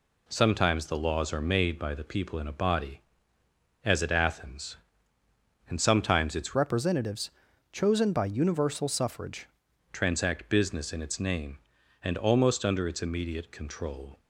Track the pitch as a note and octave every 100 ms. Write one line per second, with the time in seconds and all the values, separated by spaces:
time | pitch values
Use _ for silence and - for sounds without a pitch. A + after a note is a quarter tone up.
0 | _ _ _ - A2+ G2+ F2+ E2 - D#2
1 | D#2+ D#2 D#2 D#2 D#2+ F#2+ F2+ D#2 D2+ C#2+
2 | D2+ G2+ F2+ E2 D#2 D#2+ F#2 E2+ C#2+ C#2
3 | _ _ _ _ _ _ _ _ A2 F2
4 | E2+ E2+ E2 - C#2 B1+ - - _ _
5 | _ _ _ _ _ _ - E2+ - G#2+
6 | F#2+ E2+ D#2 E2 - C3 C#3 A#2 C#3+ D3+
7 | A2+ G#2 - _ _ _ _ - G3+ G#3+
8 | A3 C#3+ G2+ G#2 F3 D#3+ D3 - C#3+ -
9 | B2 - F#2+ - - _ _ _ _ -
10 | F#2 E2+ F#2 D#2+ - G#2 F#2 E2+ D#2 D#2+
11 | D#2 - F#2+ F2 C#2+ C#2+ _ _ _ _
12 | F#2+ F2 G#2+ B2 B2+ A#2+ G2+ F#2+ F2 E2
13 | E2+ E2+ E2+ D#2+ D#2+ - D2+ - D#2+ C2+
14 | C2+ C2+